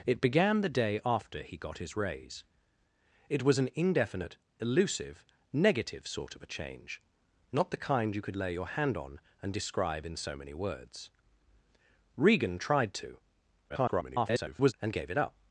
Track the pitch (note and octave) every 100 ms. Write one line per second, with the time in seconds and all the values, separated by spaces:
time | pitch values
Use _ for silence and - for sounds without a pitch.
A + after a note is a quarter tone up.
0 | - A#2+ C3 C#3+ G3 G#3+ G3 B2+ A2 G#2
1 | B2 A#2 - D2 - D#2 D2+ D#2 E2+ G#2+
2 | G2 C#2 B1+ - _ _ _ _ _ _
3 | _ _ _ D3 B2+ C3+ B2+ - F3+ D3+
4 | A2+ F#2+ E2+ - _ _ A#2 C3+ G3+ -
5 | C#2+ - _ _ _ C3+ G#3 E3 - C#2+
6 | - - C#2 - - - C#2+ B1+ - -
7 | _ _ _ _ _ B2+ F#3 - - C3
8 | A2 G#2 G#2 G2 F#2+ F2 F2+ - D3 F#2
9 | C2+ C#2 _ _ G2 G2 - - F2 D#2
10 | E2 E2 - C#2 C#2 D2 G2 C#2 B1 -
11 | - _ _ _ _ _ _ _ _ _
12 | _ - D#3+ G#3 G#2 F2+ - D3 A2+ -
13 | B1 B1+ _ _ _ _ _ - B2 F#2+
14 | B1+ - A2+ - D#2 D#2+ C3+ - G#2+ F2+
15 | D2 A2+ - _ _